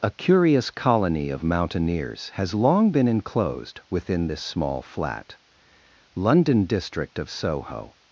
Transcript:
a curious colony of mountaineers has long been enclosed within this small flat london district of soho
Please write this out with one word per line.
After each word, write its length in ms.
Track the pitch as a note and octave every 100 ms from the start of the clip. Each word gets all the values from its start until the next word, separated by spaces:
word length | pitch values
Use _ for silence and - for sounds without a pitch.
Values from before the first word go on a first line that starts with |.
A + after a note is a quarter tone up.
a 60 | G#2+
curious 600 | - - F#3 E3+ C#3 -
colony 580 | - C3 A#2 F#2 D#2+ C#2+
of 140 | C2+
mountaineers 880 | E2 E2+ E2+ - E2 E2+ B1+ G#1+ -
has 220 | - F#2
long 360 | G#2 B2 F#3 A3
been 160 | D3 B2
enclosed 760 | A2 - A#2+ F2 B1 - - _
within 380 | F2+ - F2+ E2
this 140 | D2+
small 400 | - F2+ D2 C2+
flat 580 | - - D2+ A1 - - _ _ _ _ _ _ _
london 520 | F#2 G2+ D#3+ D#3 A#2 F#2
district 520 | G2+ - E2 C#2+ -
of 100 | D2+
soho 680 | - F#2+ D2 C2+ A1+ G#1+ _ _